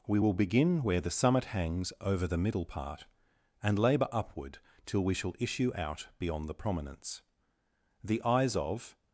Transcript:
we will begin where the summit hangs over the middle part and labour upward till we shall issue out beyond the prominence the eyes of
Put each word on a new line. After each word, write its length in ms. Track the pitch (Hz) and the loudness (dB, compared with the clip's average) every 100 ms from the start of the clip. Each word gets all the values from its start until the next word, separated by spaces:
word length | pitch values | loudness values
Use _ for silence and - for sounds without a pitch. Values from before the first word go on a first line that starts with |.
| - | 2
we 120 | 104 | 4
will 160 | 107 | 4
begin 480 | 95 98 113 165 170 | 4 2 4 4 2
where 200 | 117 90 | 2 0
the 80 | 85 | 0
summit 360 | - 127 127 - | 2 4 4 0
hangs 460 | 101 82 87 92 - | -2 -2 -2 -4 -6
over 260 | 98 95 87 | -2 0 0
the 120 | 85 | 0
middle 280 | 98 104 82 | 0 -2 -6
part 400 | - 69 73 - _ _ _ _ _ | -8 -8 -12 -16 _ _ _ _ _
and 160 | 104 104 | 0 4
labour 300 | 117 143 123 | 4 4 0
upward 480 | 117 - - 69 - _ _ - | -2 -4 -10 -12 -14 _ _ -2
till 180 | 104 | 0
we 100 | 92 | 2
shall 200 | 92 92 - | 0 -2 -4
issue 320 | 120 - 127 - | -6 0 -2 0
out 320 | 80 78 - _ | -4 -6 -10 _
beyond 300 | 85 78 78 | -4 -4 -6
the 60 | |
prominence 680 | - 110 87 73 69 - - _ _ _ _ _ _ _ _ | -6 -4 -4 -4 -12 -14 -14 _ _ _ _ _ _ _ _
the 200 | 98 113 | -2 0
eyes 340 | 117 123 131 104 | 2 2 2 0
of 400 | 71 110 - - _ | -2 -6 -8 -20 _